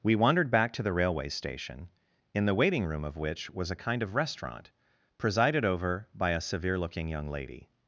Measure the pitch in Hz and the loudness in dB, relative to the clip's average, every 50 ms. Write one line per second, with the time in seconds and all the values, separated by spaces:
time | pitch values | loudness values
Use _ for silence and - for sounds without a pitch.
0 | - 107 113 104 113 127 160 180 165 127 117 110 113 120 - - 107 104 90 87 | 4 4 4 6 6 4 4 4 2 4 4 2 2 2 -2 -2 -2 0 2 4
1 | 90 90 85 76 69 73 - - - 73 67 64 - - 64 65 87 - _ _ | 4 4 2 0 -4 -4 -8 -6 -6 -8 -8 -8 -10 -12 -12 -14 -14 -16 _ _
2 | _ _ _ _ _ _ - 104 104 104 98 101 139 196 185 139 95 80 78 76 | _ _ _ _ _ _ -2 0 2 4 4 4 4 2 2 0 0 0 -2 -2
3 | 76 76 71 76 78 78 82 - - - - 92 90 85 92 - - 117 120 123 | -4 -6 -4 -2 -2 -2 -2 -4 -8 -10 -6 -6 -4 -4 -4 -6 -4 -4 -2 -2
4 | 113 95 101 131 160 - - - - 64 58 - - - _ _ _ _ _ _ | -4 -2 -2 -2 -2 -2 -6 -8 -8 -10 -10 -12 -16 -20 _ _ _ _ _ _
5 | _ _ _ _ - 110 92 110 117 143 151 156 117 98 92 87 90 90 90 98 | _ _ _ _ -2 0 4 4 4 4 4 2 2 2 2 2 0 -2 -2 -2
6 | 104 _ - 107 95 87 85 82 - - 101 85 85 92 92 92 87 85 - 85 | -6 _ -4 -2 0 0 2 0 -2 -4 -4 -2 -2 -2 0 0 -2 -4 -4 -6
7 | 80 80 78 76 73 73 71 71 67 - 62 - - _ _ _ _ | -4 -4 -4 -4 -4 -6 -6 -6 -8 -10 -12 -18 -18 _ _ _ _